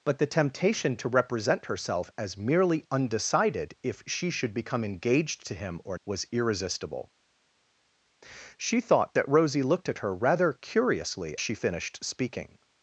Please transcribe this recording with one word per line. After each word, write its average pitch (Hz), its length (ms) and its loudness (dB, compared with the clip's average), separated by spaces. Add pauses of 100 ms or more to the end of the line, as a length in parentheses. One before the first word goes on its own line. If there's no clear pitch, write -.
But 139 140 0
the 151 80 2
temptation 151 720 0
to - 120 -6
represent 123 580 2
herself 92 500 -4
as 98 180 -8
merely 160 540 2
undecided 135 920 0
if 117 240 -4
she - 240 -2
should 123 200 -2
become 117 320 -4
engaged 117 640 0
to - 80 -8
him 87 320 -6
or 95 100 -4 (100)
was 98 260 -4
irresistible. 92 800 -2 (1500)
She - 220 0
thought 135 340 4
that - 140 2
Rosie 147 340 4
looked 147 280 2
at 127 100 -6
her 98 160 -2
rather 156 380 2
curiously 92 880 -2
she 110 160 -2
finished - 500 -4
speaking. - 540 -6 (240)